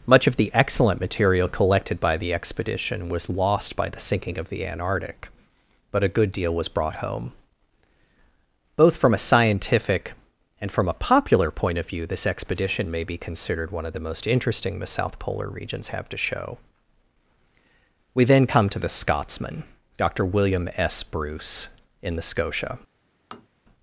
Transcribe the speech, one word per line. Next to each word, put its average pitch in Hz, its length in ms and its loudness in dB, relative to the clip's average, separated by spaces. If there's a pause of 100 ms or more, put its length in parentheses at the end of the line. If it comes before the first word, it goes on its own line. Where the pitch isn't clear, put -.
Much 127 220 6
of 135 80 2
the 107 180 0
excellent 113 460 4
material 92 480 2
collected 95 520 0
by 82 180 0
the 87 160 -4
expedition 98 760 -4
was 87 200 -2
lost 95 460 0
by 92 120 -2
the - 120 -12
sinking 92 380 0
of 92 120 -10
the 90 160 -8
Antarctic, 87 640 -6 (640)
but 101 120 0
a 95 120 -2
good 107 160 2
deal 85 220 -2
was 82 140 -2
brought 78 300 -4
home. 104 360 -8 (1400)
Both 160 200 6
from 123 160 4
a 101 80 2
scientific 110 920 4 (460)
and 101 120 -6
from 98 160 0
a 87 60 -2
popular 120 580 2
point 85 260 -2
of 82 100 -6
view 82 180 -6
this 90 200 0
expedition 95 680 -2
may 82 120 -4
be 85 140 -6
considered 82 540 -4
one 82 140 -8
of 80 80 -8
the - 60 -10
most 80 260 -6
interesting 107 540 -2
the 95 80 -2
South - 320 0
Polar 98 300 -6
regions - 400 -8
have 95 220 -8
to - 80 -10
show. - 420 -8 (1500)
We 123 100 4
then 135 240 6
come 110 240 2
to - 100 -4
the - 100 -4
Scotsman, - 760 0 (340)
Doctor 98 280 0
William 95 520 0
S. 82 240 2
Bruce, - 680 0 (340)
in 87 120 -4
the 82 60 -2
Scotia. - 560 -2 (1040)